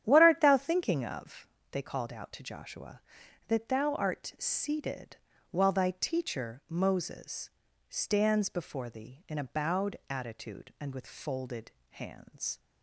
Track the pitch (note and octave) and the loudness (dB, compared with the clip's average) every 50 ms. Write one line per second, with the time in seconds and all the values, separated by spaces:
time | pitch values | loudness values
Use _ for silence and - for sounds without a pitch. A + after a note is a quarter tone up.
0 | _ G#3+ C4 D#4 E4 E4+ D#4+ - - C#4+ C#4 C4 - - E4+ F#4 - - E3+ C#3 | _ 8 8 10 10 10 8 8 8 8 8 6 4 2 0 2 2 2 0 0
1 | B2 G#2 - D2+ - - - - - _ _ _ _ _ - C#3 - - - C3+ | 0 -4 -6 -8 -8 -12 -18 -20 -20 _ _ _ _ _ -6 -6 -6 -2 -4 -4
2 | A#2+ A#2 A#2+ A2 G#2 - - - C3 - G#2+ D2+ D2+ - - E2 C#2 C2 B2+ B2 | -4 -4 -8 -10 -10 -12 -12 -14 -12 -10 -10 -10 -10 -12 -12 -12 -12 -14 -14 -18
3 | _ _ - - - - - _ _ - A3+ A3+ A3+ - C4 C4 C#4+ D4 C#4+ - | _ _ -20 -20 -20 -20 -20 _ _ -2 -2 -2 0 -2 -2 0 0 -2 -2 0
4 | G3+ F#3+ - - - - - _ - - - - - - D4+ D#4 - C3 - - | -2 -2 -2 -4 -10 -16 -12 _ -6 -6 -4 -4 -4 -4 -4 -2 -2 -4 -6 -6
5 | - - - _ _ _ _ _ _ _ - E3+ F#3+ G3 F3 F#3+ F#3 F#3 F#3 _ | -10 -18 -20 _ _ _ _ _ _ _ 2 4 4 4 4 4 2 2 0 _
6 | - - - E4+ E4+ - - C#3+ A#2+ A2+ A#2 C#3+ _ _ D#3+ F3 F#3+ G3 F#3+ F#3 | -4 0 0 -2 -2 -2 -4 -4 -4 -6 -8 -14 _ _ -2 2 2 2 2 0
7 | - - - - - - - - - - _ _ _ _ _ _ _ _ - - | -2 -6 -10 -12 -12 -12 -12 -12 -12 -14 _ _ _ _ _ _ _ _ -8 -8
8 | - - G#3+ G3+ G#3+ G#3+ G#3+ G#3+ G3+ - _ F3+ - - - C#3 B2 A#2+ - A2+ | -2 0 2 2 4 4 4 2 0 0 _ -6 -6 -4 -6 -6 -6 -6 -8 -12
9 | G#2+ A#2 B2+ D3 _ - D#3 D3+ C#3 - _ D#3 D3 D#3 F3+ F#3+ G3+ G3+ - - | -14 -14 -16 -20 _ -6 -4 -4 -4 -2 _ -2 0 0 0 0 0 -2 -4 -8
10 | _ _ C3+ C3 A#2+ A#2+ A2+ - - A#2+ F#2+ B1 - - - _ D3 C#3+ C3 C3 | _ _ -6 -4 -4 -6 -8 -8 -8 -8 -8 -8 -12 -16 -12 _ -8 -6 -6 -8
11 | - - - - - D3+ C3 C3 C3 B2 B2+ A2+ A2+ - _ _ _ _ - - | -10 -10 -18 -8 -4 -4 -4 -4 -4 -4 -6 -8 -8 -12 _ _ _ _ -12 -12
12 | B2+ F2+ B1 G#1+ - - - - - - - _ _ _ _ _ | -10 -10 -10 -16 -18 -20 -12 -10 -8 -8 -8 _ _ _ _ _